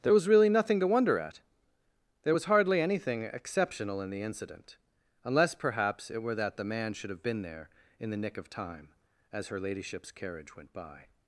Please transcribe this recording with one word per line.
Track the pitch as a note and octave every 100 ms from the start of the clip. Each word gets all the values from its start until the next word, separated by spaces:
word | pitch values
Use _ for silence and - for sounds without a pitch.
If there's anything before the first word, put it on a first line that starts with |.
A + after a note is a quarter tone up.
There | -
was | G#3 F3
really | G#3+ G#3+
nothing | A3 G#3+ G3+
to | F#3
wonder | A#3+ A3+ G2
at. | D#2+ - _ _ _ _ _ _ _ _
There | D3
was | D#3+
hardly | F3+ G#3 F#3+ F#3
anything | E3 G3 - A#2
exceptional | A2 B2+ - - F3 - G#2 G2
in | F#2+
the | G2
incident, | G#2+ G#2+ E2+ E2 - - _ _ _ _
unless | A#2+ C#3 E3+
perhaps | - C#3 A2+ G2+ - -
it | A2+
were | A2+ A2
that | G#2 -
the |
man | G#2 A2+ A2
should | G#2 G2+
have | F2+
been | A#2+ A2+
there | F2+ D#2+ D#2+ _ _ _
in | A2+
the | G#2+
nick | G#2 -
of | -
time, | - F#2 E2 D2+ _ _ _ _
as | G#2 F#2+
her | G2+
ladyship's | F#2+ G2 F#2+ F2+ -
carriage | - F#2+ E2 D2
went | - D2
by. | - D#2+ C#2+ C#2 _